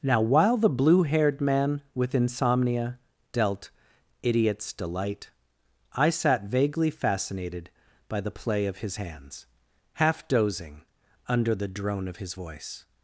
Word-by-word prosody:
Now, 130 -4 +4
while 155 - +5
the 220 -1 +5
blue 155 +7 +5
haired 150 -2 +2
man 140 +1 +1
with 125 +2 -1
insomnia 125 -1 +1 0.4
dealt 100 -4 -1 0.5
"Idiot's 110 -3 +1
Delight" 95 +3 -6 0.6
I 150 +5 +4
sat 145 -9 +2
vaguely 145 +8 +1
fascinated 90 - -3 0.4
by 105 -2 -2
the 105 +1 -5
play 105 -3 -2
of 95 -1 -5
his 100 -2 -5
hands, 80 -9 -10 0.5
half 160 0 +1
dozing 90 - 0 0.5
under 115 -2 +2
the 100 +1 -4
drone 100 0 -4
of 90 - -9
his 95 -4 -7
voice. 80 -5 -11
115 Hz, 135 wpm, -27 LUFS, 100-135 Hz, 0.6 s, while